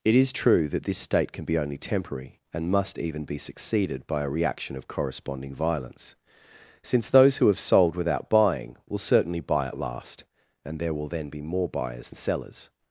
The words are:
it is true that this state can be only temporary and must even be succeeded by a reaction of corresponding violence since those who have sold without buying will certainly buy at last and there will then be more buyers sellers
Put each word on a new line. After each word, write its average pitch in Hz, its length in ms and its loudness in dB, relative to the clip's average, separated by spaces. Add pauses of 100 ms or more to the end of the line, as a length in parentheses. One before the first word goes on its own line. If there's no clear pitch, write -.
it 110 120 4
is 131 180 4
true 92 360 4
that 80 160 -4
this 95 120 -2
state - 340 0
can 80 140 -8
be 82 140 0
only 71 180 -4
temporary 69 640 -4 (120)
and 85 200 -4
must 98 260 0
even 78 260 -4
be 73 140 -6
succeeded 76 720 -2
by 73 160 -2
a 71 60 -2
reaction 71 460 -2
of 65 120 -10
corresponding 69 680 -6
violence 71 640 -4 (640)
since - 260 0
those 135 300 6
who 127 100 4
have 101 120 4
sold 90 360 4
without 82 340 -2
buying 80 480 2 (120)
will 104 80 -2
certainly 87 440 2
buy 71 260 0
at 64 100 -8
last 62 460 -8 (420)
and 78 140 -8
there 82 140 -2
will 76 140 -4
then 76 220 -6
be 73 140 -10
more 87 260 -2
buyers 62 440 -6
sellers 69 580 -4 (180)